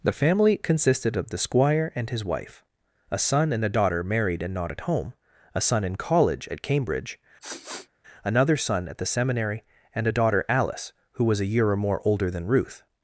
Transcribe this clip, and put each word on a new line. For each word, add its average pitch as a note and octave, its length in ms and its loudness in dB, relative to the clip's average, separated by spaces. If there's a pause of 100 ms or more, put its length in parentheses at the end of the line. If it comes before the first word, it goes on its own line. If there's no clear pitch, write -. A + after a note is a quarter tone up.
The - 80 2
family G3+ 460 2
consisted C3 580 0
of F2+ 140 -2
the - 80 -6
Squire D3+ 560 2
and A#2 160 -6
his A2+ 160 -6
wife, - 380 -6 (480)
a - 80 -4
son D3+ 340 2
and A2 100 0
a G#2+ 60 0
daughter F#2+ 340 2
married F#2+ 380 0
and F2 100 -4
not F2 200 -4
at - 100 -10
home, B2 320 -2 (400)
a - 80 -2
son A2 220 0
in F#2 120 -2
college G2 520 2
at D#2+ 160 -8
Cambridge, G2 560 -4 (1040)
another C3 320 2
son F2+ 320 -2
at C#2+ 100 -12
the F#2 80 -4
Seminary, A#2+ 560 -2 (320)
and A2+ 140 0
a A2+ 40 2
daughter G#2+ 380 2
Alice, A#2+ 440 -2 (200)
who A#2+ 120 0
was G#2+ 160 2
a G2 60 0
year A2 220 2
or G2+ 80 2
more G2+ 260 0
older G2+ 280 2
than F2 160 -6
Ruth. A#2+ 360 0 (200)